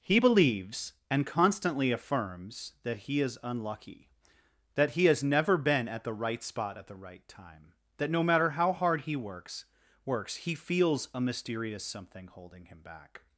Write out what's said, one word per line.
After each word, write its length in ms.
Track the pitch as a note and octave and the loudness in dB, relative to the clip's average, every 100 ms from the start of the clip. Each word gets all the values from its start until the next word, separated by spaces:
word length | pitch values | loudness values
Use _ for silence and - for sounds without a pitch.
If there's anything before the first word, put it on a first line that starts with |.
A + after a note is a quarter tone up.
He 160 | - | 4
believes, 760 | G#3 B3 G#3+ D3 G#2 F#2 - - _ _ | 6 8 8 6 4 -6 -10 -12 _ _
and 160 | C3+ C#3 | 0 0
constantly 640 | E3 F#3 G3 F3+ C#3 C3+ | 4 4 4 -2 0 0
affirms 800 | A#2 - C3+ G2+ F2+ F#2+ - - _ | 0 0 -2 -2 -8 -12 -12 -16 _
that 160 | A#2+ G#2 | -8 -8
he 200 | - C#3+ | -4 -2
is 180 | C3+ A#2 | -2 -4
unlucky, 680 | B2 A#2+ G#2+ G#2 - - _ _ _ _ _ _ _ | -6 -6 -6 -8 -14 -20 _ _ _ _ _ _ _
that 160 | - C#3+ | 0 2
he 140 | C3+ | 4
has 180 | F3+ C#3 | 4 4
never 340 | C#3 C#3+ D#3+ F3+ | 2 2 4 2
been 320 | D3 C#3+ A2+ | 2 0 0
at 160 | A2+ | -6
the 80 | B2 | -6
right 280 | G#2+ A2+ A#2 | -4 -4 -4
spot 360 | - - G#2 F#2+ | -6 -6 -6 -8
at 100 | G2 | -14
the 80 | |
right 320 | G2 F#2+ F2+ - | -16 -14 -18 -20
time, 460 | - F2+ D#2 D#2 _ _ _ | -20 -20 -20 -20 _ _ _
that 140 | D3 | -2
no 120 | E3 | 2
matter 280 | E3+ E3 D#3+ | 4 4 2
how 200 | D3+ F3 | 2 0
hard 300 | F3+ F3+ D#3+ | 2 0 0
he 160 | D#3 C#3+ | -4 -6
works 480 | G#2+ F2+ - - - _ _ _ | -6 -12 -14 -16 -18 _ _ _
works 320 | - A#2+ G2 - | -4 -4 -4 -10
he 180 | F3 | -8
feels 540 | D#3 - F3+ F3 C#3 - | -10 -2 2 4 2 -4
a 80 | B2+ | -4
mysterious 640 | B2 A#2+ - A2+ A2+ G#2 | -2 -4 -6 -6 -6 -8
something 440 | - G#2 F#2 G2 F2+ | -10 -12 -14 -18 -18
holding 400 | - F2+ F2+ E2+ | -18 -18 -18 -20
him 120 | E2+ | -20
back. 400 | E2 D#2+ D2+ - _ | -16 -16 -18 -20 _